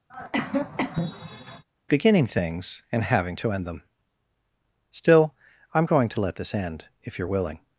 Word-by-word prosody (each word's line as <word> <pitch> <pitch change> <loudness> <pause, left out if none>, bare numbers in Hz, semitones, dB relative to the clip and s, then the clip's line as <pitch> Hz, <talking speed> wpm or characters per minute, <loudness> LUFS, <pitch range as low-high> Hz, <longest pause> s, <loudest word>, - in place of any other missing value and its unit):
"Beginning 155 - +5
things 90 -3 -2
and - - -1
having 90 -1 0
to 115 - -2
end 95 -2 -4
them. 85 -1 -10 1.1
Still, 155 -3 +6 0.4
I'm 160 +1 +4
going 150 -7 +4
to 110 - -4
let 95 -4 -3
this - - 0
end, 85 -6 -6 0.2
if - - -11
you're 90 - -4
willing." 90 -4 -3
100 Hz, 130 wpm, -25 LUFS, -, 1.1 s, Still